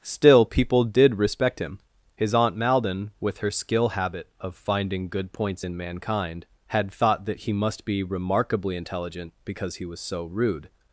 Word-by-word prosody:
Still, 135 -6 +8
people 125 +1 +3
did 120 +2 +6
respect 105 +5 0
him. - - -7 0.4
His 110 -1 -1
aunt 115 -1 +4
Maldon, 110 -4 0
with 105 -1 -3
her 105 - -1
skill 115 +3 +1
habit 95 -4 -4
of 95 -1 -9
finding 95 -2 -2
good 95 0 -6
points 95 -4 -4
in 90 -1 -6
mankind, 90 0 -5 0.2
had 105 -3 -1
thought 110 -2 +2
that 105 - -5
he 110 - -3
must 110 +2 -2
be 100 -3 -1
remarkably 95 +1 -1
intelligent 85 -1 -8
because - - -7
he - - -9
was 85 -1 -10
so 85 -3 -6
rude. 105 +9 -2
100 Hz, 170 wpm, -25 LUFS, 90-115 Hz, 0.4 s, Still